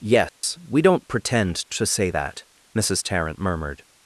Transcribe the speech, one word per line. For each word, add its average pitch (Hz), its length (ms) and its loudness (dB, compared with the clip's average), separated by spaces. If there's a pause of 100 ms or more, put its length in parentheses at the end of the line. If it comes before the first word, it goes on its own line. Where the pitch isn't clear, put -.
"Yes, - 540 2 (100)
we 131 140 2
don't 175 260 4
pretend 104 600 -2
to - 160 -2
say 98 240 0
that," 78 380 -6 (300)
Missus 104 280 -2
Tarrant 82 360 -2
murmured. 80 440 -4 (220)